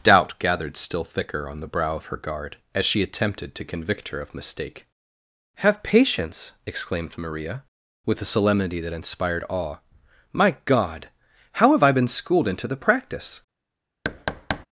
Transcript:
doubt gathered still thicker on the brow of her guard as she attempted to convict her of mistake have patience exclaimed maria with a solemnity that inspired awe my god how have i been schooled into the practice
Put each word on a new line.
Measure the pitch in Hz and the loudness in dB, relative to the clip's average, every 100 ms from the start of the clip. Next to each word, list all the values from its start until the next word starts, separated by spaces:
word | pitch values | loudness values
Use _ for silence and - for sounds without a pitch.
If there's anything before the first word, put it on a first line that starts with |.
doubt | 107 95 78 - | 8 6 6 -4
gathered | 90 87 78 73 | -2 -2 -2 -4
still | - 87 | -2 -4
thicker | 82 - - 76 71 | -4 -6 -6 -8 -8
on | 76 | -10
the | 78 | -6
brow | 85 80 | -2 -2
of | 78 - | -4 -8
her | 65 | -8
guard | - 76 73 - _ | -6 -8 -10 -14 _
as | 98 | -2
she | - 107 | 0 0
attempted | 92 - 107 98 71 | 0 0 -2 -2 -10
to | - | -10
convict | 80 85 82 - - | -8 -8 -4 -6 -6
her | 73 | -10
of | 71 | -10
mistake | - - - 73 - _ _ _ _ _ _ _ - | -6 -6 -6 -10 -12 _ _ _ _ _ _ _ 0
have | 202 208 | 0 0
patience | - 214 262 - 82 - - _ | 4 4 4 0 -4 -6 -12 _
exclaimed | - - - 87 82 - | -6 -4 -2 -4 -4 -8
maria | 85 78 78 127 _ _ _ _ | -8 -6 -8 -10 _ _ _ _
with | - 107 | -4 -2
a | |
solemnity | 98 107 104 101 92 87 | 0 2 4 2 0 -4
that | 82 | -6
inspired | 82 85 - 90 85 - | -6 -6 -4 -2 -2 -4
awe | 92 80 73 _ - _ _ _ | -4 -4 -8 _ -20 _ _ _
my | - 208 - - | 2 2 2 0
god | 127 87 80 - _ _ _ _ | 2 2 -8 -16 _ _ _ _
how | - 247 | 4 6
have | 302 | 8
i | 143 | 6
been | 131 123 | 6 2
schooled | - - 180 104 | 0 2 2 2
into | 92 135 | -2 -4
the | 135 | 0
practice | - 254 - - - - _ _ _ _ _ _ - - - - _ - - | 2 0 -2 -6 -6 -6 _ _ _ _ _ _ -12 -8 -10 -10 _ -8 -6